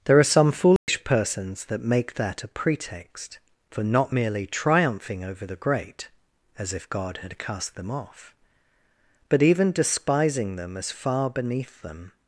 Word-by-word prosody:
There 135 - +8
are 150 - +10
some 150 +1 +6
foolish 180 +6 +4
persons 100 -2 -1
that 105 -1 -5
make 120 +1 0
that - - -4
a - - -10
pretext 145 - -5 0.3
for 110 - -6
not 130 +5 +2
merely 110 -6 -1
triumphing 120 - +1
over 95 +1 -10
the 95 0 -10
great, 140 +1 -3 0.5
as 95 -2 -5
if 90 -3 -10
God 95 -3 -6
had 95 -1 -13
cast - - -7
them - - -9
off", - - -10 0.9
but 145 0 +4
even 180 +4 +6
despising 145 - +1
them 90 +1 -10
as 95 - -4
far 135 0 -2
beneath 125 0 -5
them. 85 +4 -15
120 Hz, 155 wpm, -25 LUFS, 95-145 Hz, 0.9 s, are